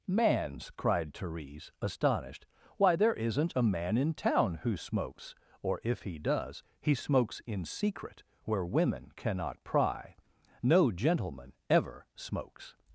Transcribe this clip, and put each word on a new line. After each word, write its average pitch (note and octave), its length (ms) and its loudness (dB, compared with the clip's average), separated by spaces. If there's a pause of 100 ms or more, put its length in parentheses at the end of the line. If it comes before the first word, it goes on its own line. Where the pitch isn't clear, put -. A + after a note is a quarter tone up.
man's!" B2 640 2
cried E2+ 420 0
Therese, D#2 580 -8 (100)
astonished. G#2 680 -2 (320)
''Why, F#3 180 4
there G#3+ 160 4
isn't A#2 420 0
a B2 80 2
man F#2 340 2
in D3+ 160 0
town C#3 480 0
who A2+ 160 0
smokes, - 560 -6 (300)
or F#2 200 -2
if A#2 200 -4
he E2 160 -8
does, D2+ 420 -4 (180)
he D3+ 140 0
smokes C3 540 0
in G2 180 -4
secret, - 580 -4 (200)
where G#2 220 0
women F#2 500 0
cannot F2+ 480 -4
pry. F2+ 520 -2 (480)
No C#3+ 300 6
gentleman F2 600 -2 (160)
ever F#2 440 2
smokes." - 640 -8 (180)